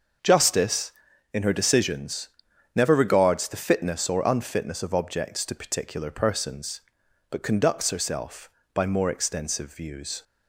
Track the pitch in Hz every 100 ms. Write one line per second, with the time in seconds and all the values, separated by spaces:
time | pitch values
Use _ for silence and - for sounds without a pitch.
0 | _ _ - 175 - 98 92 - - _
1 | _ _ _ 107 101 98 95 131 101 71
2 | 71 - - _ _ _ _ 120 127 147
3 | 120 101 92 87 - - - 170 87 85
4 | - 92 98 127 - 98 - 85 90 90
5 | 82 85 - - - - - - - 80
6 | 76 - 110 101 - 69 73 - _ _
7 | _ _ _ - - 104 151 - - 92
8 | - 73 - - - _ _ - 95 95
9 | 92 - - 82 78 - 71 - 80 71
10 | 71 - _ _